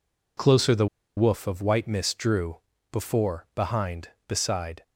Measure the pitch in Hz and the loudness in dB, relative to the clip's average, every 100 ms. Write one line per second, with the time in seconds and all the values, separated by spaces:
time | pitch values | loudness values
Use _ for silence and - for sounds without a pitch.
0 | _ _ _ - 139 131 - 110 104 _ | _ _ _ 2 6 6 4 2 2 _
1 | _ - 113 98 - 92 101 113 117 104 | _ 0 2 2 -4 -4 0 0 0 -4
2 | - - 117 104 85 82 _ _ _ 110 | -4 -2 0 0 -2 -10 _ _ _ -8
3 | - 120 104 85 _ - 95 113 95 87 | -2 0 0 -4 _ -6 -2 -2 -4 -6
4 | 85 _ - 95 - 95 82 82 _ | -12 _ -8 -6 -2 -4 -6 -12 _